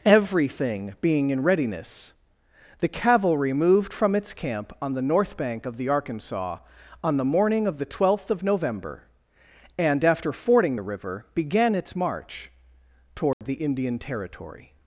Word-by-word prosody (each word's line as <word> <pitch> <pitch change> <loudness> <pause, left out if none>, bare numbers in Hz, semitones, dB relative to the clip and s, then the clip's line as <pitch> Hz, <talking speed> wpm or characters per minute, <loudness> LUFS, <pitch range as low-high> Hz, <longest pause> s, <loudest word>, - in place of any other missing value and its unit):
Everything 145 - +3
being 150 -4 +2
in 135 -1 -1
readiness, 135 - -1 0.7
the 170 - +2
cavalry 170 - +3
moved 185 +7 +4
from 205 -2 +2
its 205 0 -2
camp 110 - -6
on 135 -1 -3
the 130 - -3
north 165 +9 +1
bank 115 0 -5
of 125 -2 -7
the 130 +2 -4
Arkansas 115 -10 -3 0.5
on 155 -4 +1
the 130 - 0
morning 210 +8 +2
of 185 - -2
the 140 0 -5
twelfth 195 +7 +1
of 205 -4 -1
November, 165 - -2 0.7
and 155 -4 +2
after 165 -2 +3
fording 235 - +3
the 105 - -6
river 100 +1 -8
began 210 +8 +2
its 185 0 -4
march 180 - -5 0.6
toward 140 -3 -2
the 135 0 -3
Indian 130 -5 -2
Territory. 100 - -10
145 Hz, 150 wpm, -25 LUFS, 125-190 Hz, 0.7 s, moved